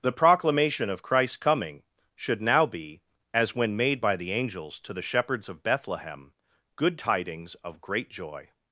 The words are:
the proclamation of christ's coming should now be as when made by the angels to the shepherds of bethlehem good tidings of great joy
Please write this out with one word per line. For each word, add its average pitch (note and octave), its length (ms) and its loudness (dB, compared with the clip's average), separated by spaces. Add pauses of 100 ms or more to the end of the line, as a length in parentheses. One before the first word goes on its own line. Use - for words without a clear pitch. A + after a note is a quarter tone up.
the B2+ 80 2
proclamation D3+ 760 4
of F#2 140 -4
christ's C3 340 2
coming F2+ 460 0 (320)
should A2 260 -2
now B2+ 240 4
be D3 380 -12 (320)
as A2+ 200 2
when A2+ 220 0
made B2+ 240 0
by G#2 160 2
the F2 160 -6
angels G2 480 -6
to - 140 -14
the F2+ 80 -6
shepherds A#2+ 480 -2
of E2 120 -14
bethlehem E2+ 720 -4 (440)
good E3 220 0
tidings F2 600 -4
of E2 260 -14
great G#2+ 260 -6
joy D2+ 420 -14 (220)